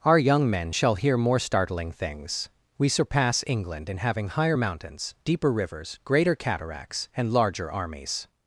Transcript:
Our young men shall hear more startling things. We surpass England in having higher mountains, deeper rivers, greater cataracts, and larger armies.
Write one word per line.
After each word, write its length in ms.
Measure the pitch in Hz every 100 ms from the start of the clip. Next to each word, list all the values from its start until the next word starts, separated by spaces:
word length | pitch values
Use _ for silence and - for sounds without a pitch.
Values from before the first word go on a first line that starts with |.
Our 140 | 156 160
young 320 | 131 143 135
men 220 | 95 82
shall 260 | - 131 101
hear 220 | 139 123
more 220 | 120 123
startling 520 | - 101 92 87 82
things. 560 | 80 82 73 73 - - _ _ -
We 100 | 139
surpass 560 | - 151 143 123 120 -
England 440 | 120 90 78 80
in 80 | 90
having 320 | 120 110 101
higher 260 | - 160
mountains, 640 | 147 110 82 82 67 - -
deeper 280 | - 165 147
rivers, 460 | 113 90 78 82 -
greater 320 | - 139 170 156
cataracts, 720 | 131 92 80 73 - - - -
and 160 | 117
larger 400 | 120 107 87 82
armies. 560 | 95 85 73 69 - - _